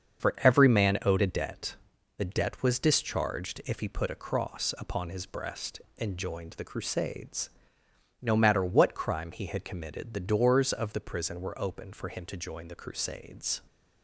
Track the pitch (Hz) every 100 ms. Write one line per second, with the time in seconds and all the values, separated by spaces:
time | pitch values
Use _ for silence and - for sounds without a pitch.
0 | _ _ 104 - 127 135 135 110 98 98
1 | 104 95 98 85 73 - - - _ _
2 | _ - 95 - 92 - 127 123 156 -
3 | - 85 69 71 92 - - 113 104 -
4 | 107 - - 127 - - - - - 95
5 | 87 92 - - 87 - - - - -
6 | 110 87 92 82 82 - - 117 - -
7 | 156 - - - - _ _ _ _ _
8 | _ _ 120 110 110 98 92 107 185 -
9 | - 80 82 - 95 98 - 90 78 85
10 | 113 110 92 107 123 131 131 - 110 104
11 | - 87 85 87 90 - 98 - 92 -
12 | 95 - 87 87 87 82 82 85 - -
13 | - - - - - - - _ _ _